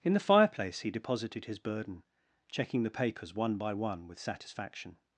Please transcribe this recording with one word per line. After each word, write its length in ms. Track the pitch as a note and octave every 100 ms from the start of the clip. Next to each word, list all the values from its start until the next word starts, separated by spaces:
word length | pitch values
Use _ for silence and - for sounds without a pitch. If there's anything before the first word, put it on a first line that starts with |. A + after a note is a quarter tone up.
In 100 | F3
the 60 | G3
fireplace 600 | - G3+ G#3+ - F#2+ -
he 100 | A2
deposited 560 | A2 - A#2+ A2+ A2+
his 140 | A2+ G#2
burden, 420 | A2 G#2+ G2+ F2 _ _ _ _ _
checking 320 | - B2+ B2+
the 80 | A2+
papers 440 | - B2 - E2+
one 220 | G2 A2+ G#2
by 160 | G#2
one 340 | G2+ A2 F#2 E2+
with 120 | F2
satisfaction. 800 | - - - - G2+ - F2+ E2+ _